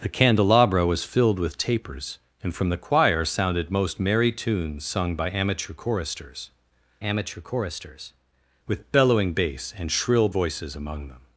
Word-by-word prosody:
The - - -4
candelabra 110 -6 +5
was 85 0 0
filled 115 -5 +2
with 85 -3 -4
tapers, 75 - -3 0.2
and 90 -1 -5
from 95 - -1
the 90 - -1
choir 80 -2 +3
sounded 85 0 -1
most 95 -1 -2
merry 110 +5 +3
tunes 90 -11 -4
sung 85 +2 -2
by 80 +3 -2
amateur 95 0 -2
choristers - - -6 0.5
amateur 105 -2 -4
choristers, 70 - -7 0.5
with - - -6
bellowing 115 -10 +5
bass - - -3
and 80 -2 -6
shrill' 115 +2 +3
voices 85 -5 -3
among 75 -1 -9
them. 65 -1 -21
90 Hz, 150 wpm, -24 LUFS, 80-105 Hz, 0.5 s, candelabra